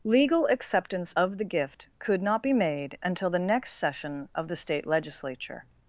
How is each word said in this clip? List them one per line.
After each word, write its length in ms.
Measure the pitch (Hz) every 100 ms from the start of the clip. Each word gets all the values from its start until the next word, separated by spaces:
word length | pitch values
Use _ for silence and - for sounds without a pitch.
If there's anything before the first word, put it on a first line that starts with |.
Legal 440 | 220 240 285 330 -
acceptance 680 | 254 - 196 - 185 175 160
of 220 | 185 196
the 60 |
gift 440 | 214 170 139 - - _
could 240 | - 190
not 200 | 196 220
be 100 | 269
made 460 | 254 170 147 139 -
until 280 | 185 180 185
the 80 | 175
next 340 | 185 240 -
session 580 | - 156 143 147 143 143
of 140 | - 165
the 80 | 165
state 280 | - 147
legislature. 800 | - 160 151 - 139 127 - 127 - _